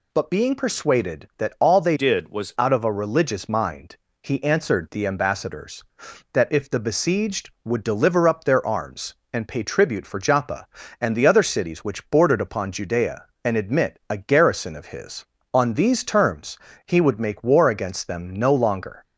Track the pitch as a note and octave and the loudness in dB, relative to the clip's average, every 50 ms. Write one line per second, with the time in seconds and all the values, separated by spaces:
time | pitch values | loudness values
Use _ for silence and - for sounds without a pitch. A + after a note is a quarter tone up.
0 | _ _ _ D#3+ C#3+ _ F3 G3 A#3 C4 C#4 C4 - A#3 - - - D3 C3 B2 | _ _ _ -2 -2 _ -2 0 0 0 0 -2 -2 -4 -4 -2 2 2 2 2
1 | G2 F2 D#2+ C#2+ - _ _ - A2 G#2 - _ C3 D#3 F3+ G3 D#3+ F3 D#3+ C3+ | 2 -2 -8 -10 -14 _ _ -6 -6 -6 0 _ 4 6 6 4 4 2 0 2
2 | C3+ C3 A2 F2+ D#2+ - - G#2 G2 - - - B2 C3 C3+ A#2+ A2 A2+ G#2 G2+ | 2 2 2 2 -2 -4 -8 -6 -6 -4 -2 0 2 2 2 2 2 -2 -2 -2
3 | G#2 G#2 A2 D3 E3+ C#3 G#2+ F#2+ - - G#2+ A2 G#2+ F2 D2+ C#2+ D2+ - - _ | -4 0 0 0 0 0 -4 -8 -4 -2 -2 -2 -2 -2 -6 -10 -18 -20 -20 _
4 | _ _ _ _ _ - C#3 C#3 - D3 D3+ E3 - - B2 F#2 E2 - - G#2+ | _ _ _ _ _ -4 -4 -2 0 0 0 0 0 0 -2 -2 -2 -6 -6 -4
5 | G#2 G2 G2 F2 F#2+ F#2+ G2 - - F#2+ D2+ D2+ - - - - - _ _ _ | -4 -4 -2 0 0 0 0 -2 -6 -10 -10 -12 -14 -16 -18 -20 -20 _ _ _
6 | - - - - _ _ - C3+ A#2+ - - C#3+ C3+ _ - B2 G#2+ A2+ G#2+ - | -20 -20 -20 -20 _ _ 0 0 2 2 2 -2 0 _ -4 -2 -2 -2 -4 -2
7 | - E3+ F3+ G3+ G#3+ A3 F#3+ - - - _ _ _ A2+ A#2+ A2+ G2+ A2+ G#2+ G#2 | -2 -2 0 0 -2 -4 -6 -8 -10 -12 _ _ _ -4 -4 -2 -2 -2 0 2
8 | C3+ F#3 F3 F3+ E3+ E3 D#3+ - _ D3 C3 B2 - - A2 F2+ D2 C2+ C2 - | 2 2 4 4 2 2 2 0 _ 2 2 2 2 0 -4 -4 -6 -8 -12 -14
9 | - - - _ _ _ - A#2+ A2 - - B2 G#2+ - - - G3+ D#3+ A2+ F#2+ | -14 -14 -14 _ _ _ -6 -6 -6 -4 -6 -6 -6 -2 2 2 2 2 0 -6
10 | - - - G2 - - C#3+ D3 C3 - D2+ - - _ _ - - - - _ | -6 -8 -10 -4 0 0 0 0 0 -4 -10 -12 -12 _ _ -20 -20 -20 -8 _
11 | A#2+ A2+ A2 A2 B2 D#3 F#3+ A3 F3 - - A#2 F#2 E2+ E2 - - G#2 F2+ - | -4 -2 0 4 4 6 6 4 2 2 -2 -4 -4 -4 -8 -8 -8 -8 -8 -8
12 | _ _ - D3+ E3+ - C3 G2 G2+ - - A2 G2 F#2+ F#2 - G2+ F2 A#2 A#2+ | _ _ 4 4 4 4 2 0 0 -6 -4 -6 -6 -6 -6 -8 -6 -2 -2 0
13 | A2+ E2+ - - - _ _ _ _ A#2+ A2+ A2 G2 F#2+ C3 E3 C3+ - _ _ | 0 -2 -4 -10 -18 _ _ _ _ -2 -2 -2 -2 0 -2 -2 -2 -2 _ _
14 | _ _ A2 G#2 - - C#3 D3 E3+ C#3 G2 - - F2+ D#2 D2+ D2 - - C#2 | _ _ -10 -8 -2 2 4 4 6 4 2 -2 -8 -10 -12 -12 -14 -12 -14 -14
15 | - - - - - _ _ _ _ _ - B2+ B2 A#2+ A2 A#2+ F3+ A#3+ C4 A3 | -12 -14 -16 -18 -18 _ _ _ _ _ 2 2 2 2 0 0 2 2 0 -2
16 | - - - G#3 F#3 A#2 E2 D2 - - - _ - - - _ _ - F3 F3 | -4 0 2 2 2 2 0 -4 -14 -16 -18 _ -20 -20 -20 _ _ 0 2 4
17 | E3+ C#3+ A2 G#2 A2+ G#2+ G2+ - - A#2+ C3+ E3 E3 C3 A2 F#2+ G2+ F#2 F2+ - | 4 4 2 0 -4 -4 -4 -4 0 4 4 6 6 4 2 -2 -6 -6 -6 -10
18 | - - F2+ F2 F2 F2+ F#2 G2+ A#2 C3+ C#3+ C3 A#2+ G#2+ G2 F#2 F2 - - - | -8 -6 -8 -8 -8 -8 -4 0 2 2 2 2 2 0 -2 -4 -8 -12 -16 -18
19 | _ _ _ | _ _ _